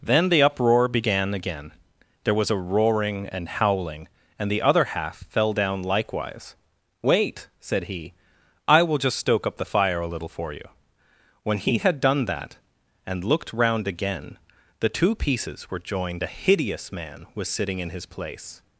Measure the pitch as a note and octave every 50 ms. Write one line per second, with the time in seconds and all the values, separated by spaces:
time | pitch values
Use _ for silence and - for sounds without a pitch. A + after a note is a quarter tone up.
0 | - G#2 A#2+ D#3 F3+ F#3 F3 D3+ C#3 D3 - - B2 A#2 A#2+ A#2+ B2 B2 B2 A#2
1 | A2 A#2 G2 G2 G2 G2 G2+ F#2+ E2+ F#2+ E2 D2 D2 D2+ - - _ _ _ _
2 | _ _ _ _ _ G#2+ G#2+ G#2+ G#2+ - A2 G2 F2+ F2+ F#2+ G#2+ A2 A2+ A2 G#2+
3 | G#2 G#2 G#2 G2 G2 - - F#2 F2 E2 - - A2+ G#2 G2+ F#2+ F2+ D#2+ D2 D2+
4 | D#2+ - _ _ _ _ _ _ G#2+ G2+ G#2 G#2 - C3+ D#3 F3 C#3+ - - -
5 | D#2 D#2 - - - - - A#2 A2 A2 G#2 G#2 G2+ F#2+ G2 F#2+ F2+ F#2 F#2+ G#2+
6 | G#2+ - - E2 C2 - - - - - - _ _ _ _ _ _ _ _ _
7 | - B2+ D#3+ G3+ G#3+ C3+ - - - _ _ _ - - A2+ G2 F2 - G2 F2
8 | D#2 D#2 _ _ _ _ _ _ _ _ _ _ _ - D3 E3 F3 E3 D3+ C3+
9 | C#3 C3 - - - - A#2 G#2 - G#2 - - F#2 - - G#2 G2 F#2+ F2+ F2
10 | E2+ E2+ E2+ - E2 E2 - - E2+ D#2 D2 C#2 - - _ _ _ _ _ _
11 | _ _ _ _ _ _ _ _ _ G#2+ G#2+ G2+ - - B2 - - G3 E3 C3+
12 | C3+ C3+ C#3 D3 B2 F#2 E2 C#2+ - - - _ _ _ _ _ _ _ _ _
13 | _ F#2 F#2 F#2 F2 G#2 C#3+ E3+ - - - A2+ A#2+ A#2 A2+ A2 G2+ G2 F2+ E2+
14 | G2 G2 F#2+ D2+ C#2+ F#2+ G2+ _ _ _ _ _ _ _ _ _ - G#2+ - -
15 | E3 G3+ A3+ - - D3 C3 A#2 - - C#2+ - - - F#2+ F2 - - G2+ F#2+
16 | F2+ F2 F2 F2 E2+ D#2+ - - - F#3 G3 E3+ C#3 G#2 E2 D#2 - - - F2+
17 | E2 D2+ C#2+ D2 - - _ G#2+ F#2+ - - - G#2 F#2 F#2+ F#2 F2+ F2 F2 F2+
18 | - _ - - F2 D#2 C2 - - - - - _ _ _